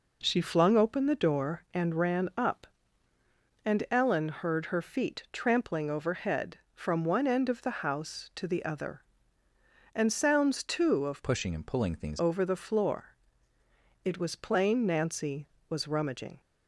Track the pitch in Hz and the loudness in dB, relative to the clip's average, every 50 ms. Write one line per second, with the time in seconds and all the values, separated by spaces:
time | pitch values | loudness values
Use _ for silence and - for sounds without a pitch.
0 | _ _ _ _ - - - 180 170 - - 170 165 185 226 226 214 220 - 277 | _ _ _ _ -6 -2 0 0 -2 2 4 4 6 6 6 6 4 4 2 0
1 | 269 285 302 - - 160 147 143 135 143 170 - - _ - 180 175 170 165 160 | 0 0 2 2 2 2 2 2 0 -2 -4 -8 -12 _ -4 -2 0 0 2 2
2 | 175 175 175 180 185 175 _ - 247 190 - _ - - _ _ _ _ _ _ | 2 2 2 0 -2 -2 _ 0 0 0 -2 _ -10 -20 _ _ _ _ _ _
3 | _ _ _ _ _ _ _ _ _ _ _ _ _ 214 208 208 - - - 247 | _ _ _ _ _ _ _ _ _ _ _ _ _ 0 0 0 0 0 0 2
4 | 262 262 196 156 156 156 151 - - 170 160 160 160 - - 175 165 - - 269 | 2 2 2 2 0 -2 -6 -4 -4 -2 -2 -2 -2 -2 -4 -4 -4 -4 -4 -2
5 | 226 - - - - _ - - - 247 226 247 233 - 175 156 151 147 147 151 | -2 -2 -4 -10 -16 _ -14 -4 0 2 2 2 0 -2 -4 -4 -2 -2 -4 -2
6 | 151 165 175 - - 214 156 - - - - - _ _ _ - - - 170 165 | -2 -2 -4 -2 -2 -2 -2 -2 -2 -6 -10 -20 _ _ _ -6 -2 0 0 2
7 | 165 160 175 233 285 277 247 254 269 254 247 - - 254 226 - - 151 139 147 | 2 2 2 2 2 2 2 2 2 0 -2 -2 -2 -6 -4 -2 -2 -2 -2 -2
8 | 156 - - - - - _ - - 170 180 170 - 160 151 143 - - - - | -4 -8 -10 -14 -16 -14 _ -8 -4 -2 -2 -2 -2 -4 -6 -4 -6 -8 -8 -12
9 | _ _ _ _ _ _ _ _ _ _ _ _ _ _ _ _ _ _ _ - | _ _ _ _ _ _ _ _ _ _ _ _ _ _ _ _ _ _ _ 0
10 | 220 226 - - - 294 294 294 285 277 262 - - - - - 339 320 226 139 | 2 2 2 2 2 4 4 6 4 2 2 0 -6 -6 0 2 4 4 4 2
11 | 139 143 143 - - - 127 - - 95 82 80 80 - - 127 110 90 80 - | 2 -2 -4 -4 -2 -2 -2 0 0 -4 -4 -4 -6 -4 -2 0 0 0 -2 -4
12 | - 76 76 - 170 170 165 196 185 180 185 180 - - 220 214 208 160 - - | -6 -8 -2 0 0 0 2 0 0 0 -2 -4 -4 -2 -2 0 0 0 -2 -4
13 | - - _ _ _ _ _ _ _ _ _ _ _ _ _ _ _ _ _ _ | -8 -20 _ _ _ _ _ _ _ _ _ _ _ _ _ _ _ _ _ _
14 | _ 185 180 185 175 165 - _ - - 220 185 190 202 220 254 233 190 165 156 | _ -6 -4 -4 -6 -6 -6 _ -4 0 2 2 4 4 2 2 2 2 2 2
15 | 156 165 - - 160 147 139 147 147 _ _ _ _ _ 160 151 - 147 151 151 | 0 0 -2 -4 -4 -6 -6 -6 -10 _ _ _ _ _ -6 -6 -4 -2 -2 -2
16 | 156 143 123 - 120 120 127 - _ _ _ _ _ | -2 -2 -4 -8 -10 -12 -14 -18 _ _ _ _ _